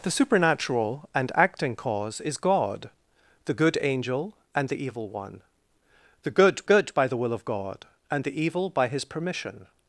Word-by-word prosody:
The 190 - -2
supernatural 155 - +2
and 130 -2 0
acting 165 -7 +3
cause 105 0 -5
is 150 -4 -4
God, 190 +4 0 0.6
the - - -1
good 160 +1 +3
angel 135 - -2 0.2
and 145 -2 +1
the 140 - -5
evil 120 -5 -7
one; 100 0 -11 0.8
the - - -4
good 190 0 +5
good 205 -1 +4
by 130 - +4
the 130 - -4
will 120 0 -2
of 115 - -7
God, 95 -2 -7 0.3
and 145 -2 -1
the 145 +2 -5
evil 180 +4 -1
by 130 -6 +2
His 135 0 -4
permission.... 165 +5 -7
140 Hz, 170 wpm, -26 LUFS, 120-170 Hz, 0.8 s, good